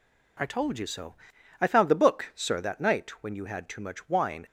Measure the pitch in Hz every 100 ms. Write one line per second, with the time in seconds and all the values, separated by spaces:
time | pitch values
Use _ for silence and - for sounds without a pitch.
0 | _ _ _ - 139 240 294 135 95 -
1 | 85 - - _ - - 185 233 170 156
2 | 285 - - - - 90 98 - 196 139
3 | - - 107 101 95 98 90 - 98 -
4 | - 180 120 80 -